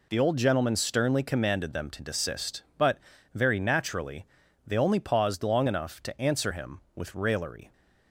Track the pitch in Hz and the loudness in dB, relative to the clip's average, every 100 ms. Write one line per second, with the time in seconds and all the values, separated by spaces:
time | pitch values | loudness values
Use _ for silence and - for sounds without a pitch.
0 | _ 113 151 147 127 131 123 110 - 120 | _ 2 2 4 4 4 2 0 0 2
1 | 123 135 135 127 107 98 85 78 76 - | 2 2 0 0 2 0 -2 -6 -8 -10
2 | 73 - - - - - _ - 147 - | -8 -6 -4 -4 -8 -10 _ 2 2 2
3 | - - _ 104 127 101 101 156 - 95 | -10 -20 _ 0 2 2 0 0 -2 -6
4 | 69 71 - _ _ _ - 104 160 208 | -6 -10 -16 _ _ _ -2 2 2 2
5 | - 117 107 95 107 117 135 95 78 - | 2 2 2 0 0 2 2 -2 -6 -10
6 | - - 135 147 107 90 64 78 _ - | -12 -4 -2 0 -4 -4 -10 -14 _ -12
7 | 87 95 104 104 80 57 - _ _ _ | -10 -2 0 0 -4 -12 -20 _ _ _
8 | _ | _